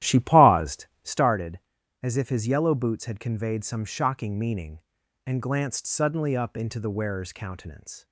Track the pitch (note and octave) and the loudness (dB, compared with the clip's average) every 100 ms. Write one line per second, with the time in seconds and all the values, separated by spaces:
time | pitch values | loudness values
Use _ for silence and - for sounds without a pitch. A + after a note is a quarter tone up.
0 | - B2+ - D#3+ C3 E2+ D2+ - - _ | 4 2 6 10 10 8 0 -8 -16 _
1 | - - C3 G#2 E2+ E2+ _ _ _ _ | -8 2 2 2 -4 -8 _ _ _ _
2 | B2+ B2 B2+ B2+ A2 C3+ E3 C#3 A#2+ A2 | -4 -2 -2 -2 0 0 0 0 0 -2
3 | - G#2+ A#2+ A2 A2+ A2 - A2+ G#2+ - | -6 -6 -4 -4 -2 -4 -4 -6 -6 -2
4 | C3+ C3 G#2+ G2+ A2+ G#2 D#2 D#2 _ _ | -2 -2 -6 -4 -2 -4 -8 -14 _ _
5 | _ _ - C3 B2 C#3 C#3 - - - | _ _ -6 -4 -2 -2 -2 -6 -8 -2
6 | D3+ D#3+ D3+ B2 A#2+ - A2 A#2 G#2+ G2+ | -2 0 -2 -2 -4 -6 -6 -4 -4 -4
7 | G#2+ F#2+ F#2 - G2 F2+ E2 C#2 - - | -4 -4 -8 -10 -10 -10 -14 -16 -18 -20
8 | _ | _